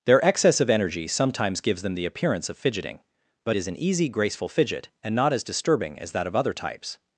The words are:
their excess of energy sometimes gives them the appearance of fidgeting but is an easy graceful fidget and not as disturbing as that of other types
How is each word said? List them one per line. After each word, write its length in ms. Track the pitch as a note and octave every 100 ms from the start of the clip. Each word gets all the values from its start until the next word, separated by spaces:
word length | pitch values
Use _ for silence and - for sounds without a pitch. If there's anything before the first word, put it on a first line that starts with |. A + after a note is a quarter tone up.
their 180 | - B2
excess 340 | F#3+ - F#3+ -
of 100 | A#2+
energy 380 | A2 F#2+ E2 D#2+
sometimes 540 | - C3+ - G#2 F2+
gives 220 | - F2+
them 100 | F#2+
the 140 | F2+ F2
appearance 420 | - F3 F#2+ -
of 80 | E2+
fidgeting 440 | C#3 G#2 - - _ _ _ _
but 120 | -
is 120 | G#2 F#2
an 80 |
easy 320 | E2+ F3 F3+ D#3
graceful 400 | G#2+ G#2 - F2+
fidget 420 | - B2+ C2 - _
and 120 | A2+
not 180 | A2+ C#3+
as 100 | B2+
disturbing 540 | - F#2 - C#3+ D#2+ D2+
as 140 | E2+
that 160 | G2 F2+
of 80 |
other 180 | G#2 C3
types 460 | - D#2 A#1+ - - _